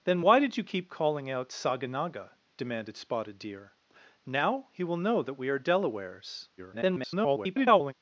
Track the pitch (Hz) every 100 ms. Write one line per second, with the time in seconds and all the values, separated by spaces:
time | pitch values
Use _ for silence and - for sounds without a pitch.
0 | - 180 175 247 285 - 196 190 180 -
1 | 156 147 135 131 127 - 143 127 127 135
2 | 170 110 95 _ _ - 123 113 104 -
3 | - 117 107 101 107 98 101 _ _ -
4 | - _ - 135 165 269 - - 175 170
5 | 190 226 123 135 127 139 131 180 175 107
6 | 95 92 - - - - 92 95 185 180
7 | 127 175 208 139 139 226 247 208 139 -